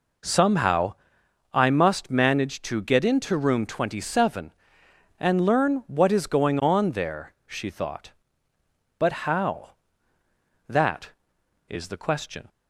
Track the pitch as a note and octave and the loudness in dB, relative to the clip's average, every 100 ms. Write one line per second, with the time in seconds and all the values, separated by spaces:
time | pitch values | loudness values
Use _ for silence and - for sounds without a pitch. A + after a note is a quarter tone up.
0 | _ _ - - F#3+ G3 G2+ E2+ F#2 - | _ _ 0 2 4 4 2 2 -2 -6
1 | _ _ _ _ _ - C3 C#3 F3+ F#3+ | _ _ _ _ _ 2 4 6 4 2
2 | - B2+ C3 C#3 C3+ - - A2+ F#2+ B2+ | -4 2 2 2 -2 -6 -6 -6 2 2
3 | F#3+ C4 - E3 C#3 B2 G#2+ - A2 G#2+ | 2 -2 -2 0 2 0 -2 -4 -4 -4
4 | - A#3+ A#3 - E2 _ _ _ _ _ | -2 0 0 -2 -12 _ _ _ _ _
5 | _ _ F3+ F#3 F3+ A#3+ C#4 C#4 - C#3 | _ _ -2 2 2 2 0 -2 -6 0
6 | F#3 G#3 - C#3+ C#3+ C#3 C#3+ F#3+ G3+ G#2+ | 2 2 0 0 2 2 2 2 0 -2
7 | E2 D2+ - _ _ - G2+ - E2 - | -6 -8 -14 _ _ -10 -10 -6 -8 -8
8 | - _ _ _ _ _ _ _ _ _ | -18 _ _ _ _ _ _ _ _ _
9 | E3+ E3 - E3+ F#3 E2+ - _ _ _ | -2 -2 -2 0 0 -4 -14 _ _ _
10 | _ _ _ _ _ _ - C#3 C#3+ D#2+ | _ _ _ _ _ _ -2 0 0 -2
11 | - _ _ _ _ _ _ - F2 G2 | -16 _ _ _ _ _ _ -12 -10 -8
12 | - D3 - - - _ | -4 -4 -6 -14 -16 _